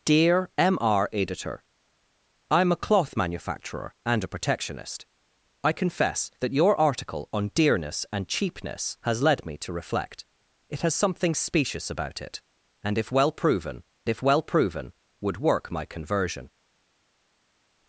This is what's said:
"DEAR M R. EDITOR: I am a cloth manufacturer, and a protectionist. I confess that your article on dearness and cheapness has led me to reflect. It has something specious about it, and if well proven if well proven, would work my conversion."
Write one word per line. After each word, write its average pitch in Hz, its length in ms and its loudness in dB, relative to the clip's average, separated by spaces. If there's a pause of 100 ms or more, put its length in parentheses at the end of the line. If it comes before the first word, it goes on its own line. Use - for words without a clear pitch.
"DEAR 170 540 4
M 180 240 4
R. 104 320 2
EDITOR: 92 500 -4 (880)
I 160 120 4
am 180 100 4
a 170 100 0
cloth 190 340 2
manufacturer, 85 800 -4 (100)
and 117 200 0
a 92 40 -6
protectionist. - 800 -6 (580)
I 160 100 2
confess - 640 -2
that 120 140 -2
your 165 220 4
article 135 560 0
on 104 220 -2
dearness 104 580 2
and 101 160 -4
cheapness - 760 -6
has 117 200 0
led 147 240 2
me 76 120 -8
to - 160 -8
reflect. - 520 -6 (440)
It 151 120 -6
has 165 140 2
something 180 400 0
specious - 560 -2
about 73 280 -6
it, - 220 -12 (420)
and 104 140 0
if 110 140 -2
well 135 200 2
proven 80 520 0 (260)
if - 140 -2
well 139 200 4
proven, 80 520 0 (260)
would 98 200 -2
work 123 340 0
my 80 140 -4
conversion." 85 640 -4 (1400)